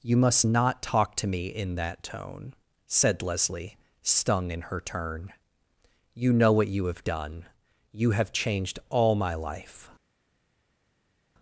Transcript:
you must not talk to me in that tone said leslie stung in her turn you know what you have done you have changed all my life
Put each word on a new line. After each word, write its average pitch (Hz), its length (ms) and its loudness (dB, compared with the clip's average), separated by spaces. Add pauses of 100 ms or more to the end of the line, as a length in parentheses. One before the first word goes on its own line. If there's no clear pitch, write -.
you 120 140 4
must 123 300 4
not 120 360 2
talk - 340 0
to 104 120 -2
me 92 200 -2
in 98 280 -6
that 85 280 -6
tone 98 500 -12 (340)
said - 340 2
leslie 90 540 -4 (260)
stung 92 480 0
in 85 120 -6 (100)
her 90 80 -4
turn 85 540 -8 (800)
you 123 180 2
know 113 220 6
what 107 160 4
you 98 160 -2
have 87 180 -6
done 80 460 -6 (420)
you 110 200 0
have 104 200 0
changed 98 560 -4
all 113 260 4
my 92 200 0
life 80 560 -10 (1500)